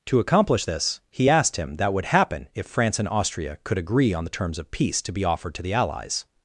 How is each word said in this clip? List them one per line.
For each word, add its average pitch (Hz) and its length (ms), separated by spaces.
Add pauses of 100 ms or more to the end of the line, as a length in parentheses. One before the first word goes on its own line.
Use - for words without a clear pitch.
To 127 120
accomplish 156 460
this, - 460
he 127 200
asked 156 280
him 73 200
that 98 160
would 95 140
happen 147 480
if 98 120
France 113 320
and 104 100
Austria 80 560
could - 140
agree 107 360
on 82 100
the 82 80
terms 85 300
of 80 120
peace - 300
to - 100
be 95 120
offered 85 320
to 90 60
the 92 120
allies. 71 520 (180)